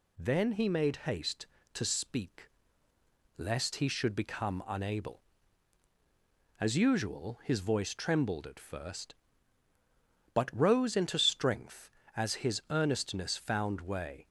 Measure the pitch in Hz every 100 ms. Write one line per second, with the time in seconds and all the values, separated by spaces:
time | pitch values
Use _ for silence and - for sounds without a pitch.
0 | _ - 85 151 226 202 220 170 151 139
1 | - 90 - - - _ _ - 117 -
2 | - 131 92 - - _ _ _ _ _
3 | _ _ _ - 87 120 - - 139 -
4 | 117 104 110 - 107 92 - 98 98 107
5 | 95 - _ _ _ _ _ _ _ _
6 | _ _ _ _ _ _ 110 131 254 240
7 | 101 71 90 120 - 117 92 107 98 -
8 | - 160 117 80 71 65 - 73 78 -
9 | - - _ _ _ _ _ _ _ _
10 | _ _ _ - 127 107 170 247 247 208
11 | 180 156 - - 135 98 - - - _
12 | - - 110 - 131 104 - 156 156 123
13 | - 95 85 - - 107 104 98 87 95
14 | 80 69 -